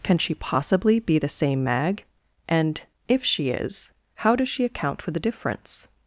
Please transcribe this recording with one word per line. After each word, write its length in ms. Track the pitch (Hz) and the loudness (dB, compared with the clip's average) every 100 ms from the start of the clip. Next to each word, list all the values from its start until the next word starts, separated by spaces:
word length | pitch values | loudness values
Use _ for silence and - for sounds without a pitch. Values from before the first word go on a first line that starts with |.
Can 140 | - 170 | 2 2
she 160 | - | 2
possibly 640 | - - 131 - 185 214 226 | -6 -2 -2 2 2 4 2
be 200 | 220 156 | 2 0
the 100 | 143 | 0
same 340 | - 143 135 | 0 0 0
Mag? 420 | 131 123 156 208 _ _ _ _ - | 0 0 0 -4 _ _ _ _ 0
and 380 | 165 156 151 - _ - | 2 2 -2 -12 _ 0
if 160 | 262 | 0
she 260 | - - 135 | 2 -2 -2
is, 420 | 120 - - - _ _ - | -2 -4 -8 -16 _ _ -2
how 180 | 214 | 2
does 140 | 240 262 | 2 0
she 160 | - | 0
account 400 | 247 - 143 135 | -2 -2 -4 -4
for 100 | - | -6
the 80 | 160 | -2
difference? 680 | - - - - - - - _ | -4 -4 -6 -6 -10 -16 -16 _